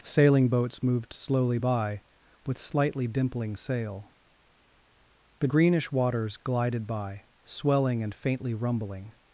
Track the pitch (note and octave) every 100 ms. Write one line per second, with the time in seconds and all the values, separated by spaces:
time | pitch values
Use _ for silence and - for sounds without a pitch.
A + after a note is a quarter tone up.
0 | - - C#3+ C#3 B2+ B2 A#2+ - B2+ B2
1 | A#2 - - C3+ B2 A#2+ B2 A#2+ G#2+ G#2
2 | _ _ _ _ - B2 - D3 D3 C3+
3 | B2 B2 C3 B2 A2 G#2 - B2 A2 G2
4 | G#2 _ _ _ _ _ _ _ _ _
5 | _ _ _ _ C3+ D3 E3+ F3 - C3
6 | B2 A#2 A2 - - B2 A#2+ A#2 G#2+ A2
7 | G2+ G2 _ _ - - C#3+ C#3 C3 A#2+
8 | G#2+ - C3+ C3 B2 A2 A#2+ A#2+ G#2 F#2+
9 | G#2 - _